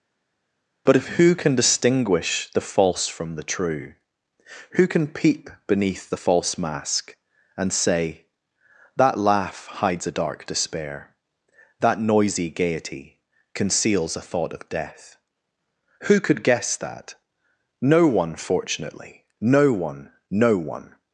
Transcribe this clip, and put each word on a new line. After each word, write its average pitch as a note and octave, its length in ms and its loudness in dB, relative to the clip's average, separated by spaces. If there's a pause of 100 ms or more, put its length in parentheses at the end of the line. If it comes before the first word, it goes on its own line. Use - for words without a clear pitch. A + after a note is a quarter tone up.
(880)
But C3+ 80 8
if - 220 0
who F3 180 6
can D3 220 2
distinguish A#2+ 960 0
the F#2 80 2
false - 480 0
from E2 260 -10
the D2+ 80 -10
true? D2+ 520 -6 (800)
Who F#3 120 4
can D#3+ 220 0
peep - 420 0 (160)
beneath G2 420 0
the - 80 -4
false - 440 0
mask, D#2 580 -6 (400)
and F#2+ 160 -4
say, E2+ 520 -2 (720)
'That C3 200 2
laugh G2+ 500 0
hides F2+ 420 -2
a - 20 -4
dark D#2 340 -6
despair, D2 680 -8 (640)
that A2+ 220 2
noisy G#2 500 2
gaiety D#2 680 -6 (340)
conceals F#2+ 640 0
a E2 40 -8
thought E2 320 -6
of - 160 -16
death?' - 500 -10 (840)
Who G3+ 180 4
could A2+ 220 0
guess - 340 0
that? - 380 -14 (680)
No D#3+ 260 6
one, E2+ 300 0
fortunately, - 880 -6 (160)
no C3+ 320 4
one, D2 400 -8 (180)
no G#2+ 260 4
one! C2+ 380 -8 (180)